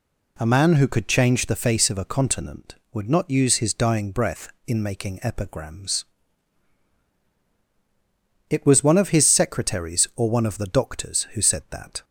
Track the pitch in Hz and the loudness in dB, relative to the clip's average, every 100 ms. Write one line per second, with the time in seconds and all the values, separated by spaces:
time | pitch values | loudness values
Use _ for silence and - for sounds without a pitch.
0 | _ _ _ - 117 127 165 156 135 113 | _ _ _ -4 0 4 4 4 2 0
1 | - - 123 123 - 113 123 113 - 95 | 0 2 2 2 -2 -2 0 0 0 -2
2 | 92 - - - 76 - - - _ 110 | -4 -2 -2 -2 -8 -14 -18 -20 _ -10
3 | 101 165 - 131 127 - 113 - 117 110 | -2 -2 0 0 2 0 -2 0 0 0
4 | 101 95 107 76 - _ - 113 104 98 | -4 -2 -4 -4 -16 _ -4 -4 -4 -6
5 | 101 92 117 - 101 - 78 85 95 - | -10 -6 -6 -6 -8 -10 -14 -14 -8 -8
6 | - _ _ _ _ _ _ _ _ _ | -8 _ _ _ _ _ _ _ _ _
7 | _ _ _ _ _ _ _ _ _ _ | _ _ _ _ _ _ _ _ _ _
8 | _ _ _ _ _ 151 147 135 143 180 | _ _ _ _ _ 2 6 6 6 4
9 | 190 160 - - 165 - 113 98 82 85 | 4 4 4 2 0 -2 -4 -4 -6 -2
10 | - - 117 117 110 101 101 139 - - | -2 0 0 2 0 -4 0 0 0 -8
11 | - - - - - - _ - - - | -8 -8 -6 -2 0 0 _ -16 -14 -18
12 | _ | _